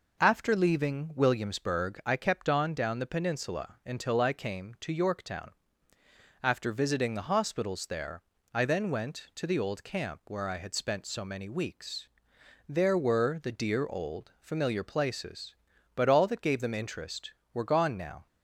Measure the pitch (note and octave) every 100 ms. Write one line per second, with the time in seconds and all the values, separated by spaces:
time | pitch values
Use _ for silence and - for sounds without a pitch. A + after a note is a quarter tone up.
0 | _ _ F3+ A3 - G#3 F3+ D#3+ C#3+ C#3
1 | D#3+ D3 C3 A#2+ G#2 F#2+ - E2+ F#2 G2
2 | A#2+ C3 - F#3 - D3 D#3 D3 A2+ A#2
3 | B2+ E3 F3+ D#3 - E2+ - - - B2
4 | - A#2 B2 - A#2+ F#2+ G2 A#2+ - D#3+
5 | F#3 F3 - F2+ - _ _ _ _ _
6 | _ _ - _ B2+ B2 B2+ A2 C#3 C#3+
7 | A#2+ G#2+ A2+ G#3 G#3+ - G2+ F#2 - E2+
8 | C#2+ E2+ _ _ _ A#2 B2+ E3+ G#3 B2
9 | A#2 - - - E3 F3 G2 G2+ - G3
10 | A#2 D2 - G#2 G2 F2+ G2 - - G2+
11 | - - F#2+ G2 G2 C#3+ C3 - - -
12 | - _ _ _ - - - D3 F#3+ F#3+
13 | B2+ A2+ A#2+ D#3+ B2+ A2+ A2 A2+ C#3+ F#2
14 | D2+ E2+ - _ - D#3+ C3+ G#2 F#2+ D3+
15 | C#3 - - - - _ _ _ _ -
16 | B2 C#3 G3 - D#3+ C3+ A#2+ A2 A2 -
17 | E2 - - _ _ A#2+ A2 D#3 E3 G#2
18 | E2 D#2+ - _